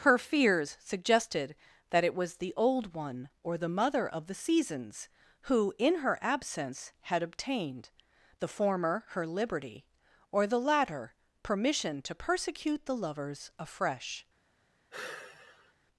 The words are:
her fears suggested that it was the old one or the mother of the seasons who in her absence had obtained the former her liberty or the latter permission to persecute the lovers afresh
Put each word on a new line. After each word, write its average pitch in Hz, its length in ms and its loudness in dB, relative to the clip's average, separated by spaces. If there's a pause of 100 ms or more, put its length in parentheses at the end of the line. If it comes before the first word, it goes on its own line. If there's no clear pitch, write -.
her 254 160 8
fears 202 600 4
suggested 185 760 0 (360)
that 170 120 6
it 170 120 2
was 180 220 0
the 180 200 -6
old 226 380 2
one 139 340 -6 (140)
or 170 120 -2
the 165 140 -2
mother 220 400 2
of 156 160 -6
the 190 80 -10
seasons 151 760 -2 (320)
who 220 360 2
in 320 220 2
her 254 240 0
absence 180 680 -4 (100)
had 170 200 0
obtained 165 720 -6 (480)
the 175 80 -4
former 190 580 0
her 170 200 -4
liberty 160 600 -4 (440)
or 202 160 4
the 240 140 0
latter 247 540 0 (280)
permission 165 600 0
to - 120 -10
persecute 320 720 -2
the 269 80 -2
lovers 147 640 -6
afresh - 680 -4 (1700)